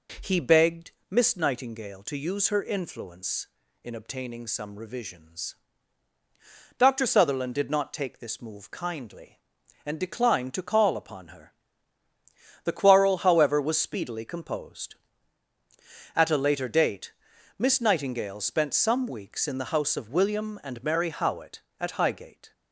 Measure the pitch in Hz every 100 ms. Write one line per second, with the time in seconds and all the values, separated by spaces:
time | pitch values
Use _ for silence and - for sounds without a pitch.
0 | _ - - 185 127 160 170 170 - _
1 | _ 214 233 180 156 123 123 110 104 95
2 | - 143 151 202 - 208 175 196 165 -
3 | 95 90 - - - _ _ _ 120 113
4 | - 131 123 117 113 - 104 101 110 123
5 | 107 85 80 82 - - _ _ _ _
6 | _ _ _ _ - - - _ 262 262
7 | 262 214 156 135 127 123 139 147 135 -
8 | 135 _ 117 - 117 101 - - 175 165
9 | 117 90 80 _ _ _ _ _ 147 156
10 | 180 - 240 147 127 190 - 220 208 117
11 | - 98 87 90 78 _ _ _ _ _
12 | _ _ _ _ - - - - 196 196
13 | 196 185 190 170 143 147 139 156 - 202
14 | 131 110 113 170 - 104 76 - - -
15 | _ _ _ _ _ _ _ _ - -
16 | - - 160 147 143 139 127 151 147 98
17 | - _ _ _ _ _ 247 - 233 180
18 | 139 120 104 101 - - 147 - - 254
19 | 254 120 98 - - 131 127 160 147 -
20 | 107 147 202 208 214 208 139 117 131 165
21 | 175 151 160 87 76 - _ _ 175 -
22 | 160 104 82 - - _ _